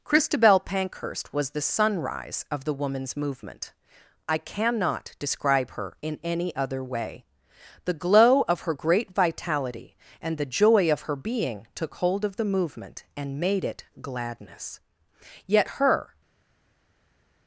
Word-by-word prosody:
Christabel 230 -10 +6
Pankhurst 190 0 -5
was 145 -2 -1
the 150 - -4
sunrise 210 +2 0
of 145 -2 -4
the 150 - 0
woman's 135 -2 -4
movement, 145 -3 -6 0.6
I 160 +1 +2
cannot 215 0 -2
describe 140 -2 +1
her - - -8
in 155 0 -5
any 170 +1 -2
other 135 -1 -3
way. 125 -3 -6 0.6
The 180 - 0
glow 215 - +7
of 175 0 +1
her 165 - -1
great 170 - +1
vitality 150 - -1 0.2
and 165 0 -3
the 145 - -2
joy 190 - +5
of 150 - 0
her 145 - -3
being 135 - -4
took 160 -2 -6
hold 190 +4 0
of 200 -2 -4
the 225 - -1
movement 190 -7 -3
and 140 -1 -6
made 190 +2 0
it - - -6 0.2
gladness. 120 -4 -8 0.7
Yet, 210 +1 +4
her 275 -1 +2
160 Hz, 135 wpm, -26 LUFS, 140-195 Hz, 0.7 s, glow